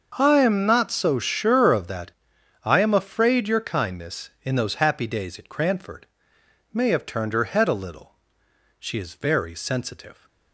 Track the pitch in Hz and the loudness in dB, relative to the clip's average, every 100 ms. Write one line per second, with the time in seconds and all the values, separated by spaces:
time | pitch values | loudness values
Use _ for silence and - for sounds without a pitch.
0 | _ - 277 294 254 202 202 240 226 - | _ 0 4 6 4 4 2 2 2 -2
1 | 170 131 - - 214 254 220 113 90 92 | 0 0 -2 -2 2 4 4 4 0 -8
2 | 87 _ _ _ _ _ 110 143 214 202 | -10 _ _ _ _ _ 2 2 4 2
3 | 196 - 226 254 208 220 220 156 104 90 | 0 0 2 2 0 -2 -2 -2 -2 -6
4 | 85 - - _ 131 131 107 - 156 - | -10 -12 -16 _ -2 0 -2 2 0 0
5 | 113 110 92 - - - 160 190 - 85 | -4 -4 -6 -12 -14 -4 -2 -2 -8 -16
6 | _ _ _ _ _ _ _ 214 247 160 | _ _ _ _ _ _ _ -4 0 0
7 | - 117 110 113 113 208 214 107 92 78 | -2 -4 -2 0 0 0 0 0 -6 -12
8 | - _ _ _ _ _ _ _ - 113 | -20 _ _ _ _ _ _ _ -8 -8
9 | 87 - 143 151 85 82 - 127 - - | -8 -8 -2 -2 -4 -10 -4 -4 -6 -14
10 | - - _ _ _ | -20 -20 _ _ _